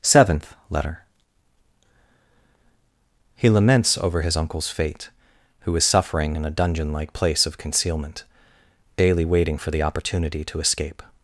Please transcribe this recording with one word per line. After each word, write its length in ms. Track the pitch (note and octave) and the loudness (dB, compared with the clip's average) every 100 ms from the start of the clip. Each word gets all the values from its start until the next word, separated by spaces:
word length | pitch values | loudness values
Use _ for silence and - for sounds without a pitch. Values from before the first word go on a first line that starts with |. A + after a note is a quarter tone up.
SEVENTH 520 | - D3 G2 D#2 - - _ | 6 6 6 2 -4 -20 _
LETTER. 300 | D2+ C#2+ D#2+ _ _ _ _ _ _ _ _ _ _ _ _ _ _ _ _ _ _ _ _ _ _ _ | -4 -4 -10 _ _ _ _ _ _ _ _ _ _ _ _ _ _ _ _ _ _ _ _ _ _ _
He 160 | _ A#2+ | _ 4
laments 480 | G#2+ G#2+ C3 - - | 6 6 4 2 -2
over 240 | F2+ E2 | -2 -2
his 120 | E2+ | -2
uncle's 320 | E2 D#2 D#2+ - | -2 -4 -6 -8
fate, 420 | - D#2 - - _ _ _ _ _ | -4 -6 -6 -20 _ _ _ _ _
who 140 | - | -4
is 100 | E2+ | 0
suffering 500 | - G2 - D#2+ D2+ | 2 2 2 -2 -2
in 120 | D#2 D#2 | -2 -4
a 40 | |
dungeon 440 | D#2 F2 D#2+ D2+ | -2 0 0 -4
like 180 | D2+ D#2 | -6 -8
place 340 | - F2 D2 D#2+ | -2 -2 0 -2
of 120 | - | -4
concealment 640 | - - F2+ D#2+ D2 - - _ _ _ _ _ _ - | -6 -4 -2 -4 -8 -14 -20 _ _ _ _ _ _ 2
daily 300 | F#2 E2+ E2 | 2 4 2
waiting 320 | F2 E2 D#2 | 2 2 -2
for 120 | - | -4
the 120 | D#2 | -2
opportunity 640 | D2+ - - F2+ D#2+ D2+ | -2 -4 -4 -4 -4 -6
to 160 | D2+ D#2+ | -8 -4
escape. 420 | D#2 - D2+ - - _ | -4 -4 -6 -10 -20 _